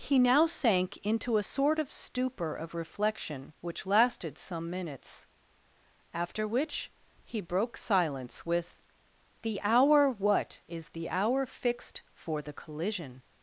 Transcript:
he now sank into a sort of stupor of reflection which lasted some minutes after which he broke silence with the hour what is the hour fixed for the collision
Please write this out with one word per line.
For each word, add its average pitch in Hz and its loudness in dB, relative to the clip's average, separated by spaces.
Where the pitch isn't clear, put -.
he 277 2
now 254 6
sank 190 2
into 220 2
a 208 2
sort 294 2
of 277 -4
stupor 247 -4
of - -6
reflection 165 -4
which 170 -6
lasted 202 2
some 165 -6
minutes 175 -8
after 175 -2
which 247 -2
he 226 -4
broke 190 -2
silence 147 -2
with 170 -2
the 220 -4
hour 277 6
what 196 0
is 165 -8
the 165 -6
hour 240 0
fixed - -4
for 156 -4
the 147 -10
collision 151 -6